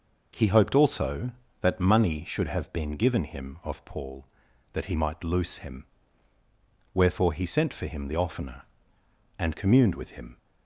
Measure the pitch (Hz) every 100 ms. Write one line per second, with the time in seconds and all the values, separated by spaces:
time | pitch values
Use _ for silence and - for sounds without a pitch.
0 | _ _ _ - 107 110 98 139 147 -
1 | 67 73 123 - _ _ 90 - 92 110
2 | 98 78 85 - 82 85 80 82 76 76
3 | 123 117 73 76 67 67 78 73 - -
4 | 67 67 - _ _ _ _ - - 82
5 | 78 78 82 90 85 - 71 65 - _
6 | _ _ _ _ _ _ _ _ _ 92
7 | 90 - 90 78 87 - 160 - 76 73
8 | 69 78 90 - 69 58 - _ _ _
9 | _ _ _ - 85 - 98 127 117 69
10 | 64 - 60 - _ _